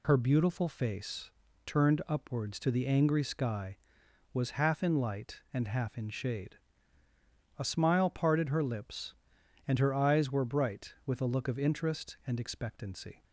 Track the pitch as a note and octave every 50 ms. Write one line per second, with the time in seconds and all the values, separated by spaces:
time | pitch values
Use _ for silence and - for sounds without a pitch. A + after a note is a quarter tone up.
0 | - - D3 C3 A#2 B2+ C#3+ D#3 D#3+ F3+ - - F3+ D#3+ - - C3 A2+ G2+ F2+
1 | - - - - - - _ _ _ _ _ _ _ - - D3+ C#3+ D3 D3+ D3
2 | - - D3+ C#3+ _ - B2+ A#2 A2 G#2 G2 - - C#3 A#2 B2 B2 C3+ C3+ C#3
3 | D3 D3 D3 D3+ C#3 - - - C3+ A#2 A2 G2+ G2 F#2+ G2 _ _ _ _ _
4 | _ _ _ _ _ _ - B2 B2 - - - D3 D#3+ D#3 - F#3+ F3 D#3+ C#3+
5 | B2+ A2 G2+ G2+ A2 - - - _ _ - C3 A#2+ G2+ G#2+ B2+ A#2+ G#2+ - A#2+
6 | G#2+ G#2+ - - - B2+ A#2 G#2 F#2 - - _ _ _ _ _ _ _ _ _
7 | _ _ _ _ _ _ _ _ _ _ _ - B2+ - - E3+ D#3+ D#3+ F3 F#3
8 | F#3+ F3+ - - - D#3+ D#3 D#3+ E3 C3+ C#3+ D#3+ D3+ B2+ A#2 G#2 - - - -
9 | - - - _ _ _ _ _ _ _ _ _ _ - C3+ A#2+ C3+ C#3 C3+ C#3
10 | C#3 C#3+ D3 D#3 D3+ C3 C#3 C#3 C3 A#2 C3+ D3 C#3 A2+ G2 - - - - _
11 | _ - B2+ - C3+ A#2+ B2 C3 B2 - A#2 C3 C#3 D3 D#3 - - D#3+ D#3 -
12 | - - - _ _ - A#2+ A#2 A#2 - - _ A#2 A2 _ - G#2 G2 F#2 -
13 | - - - _ _ _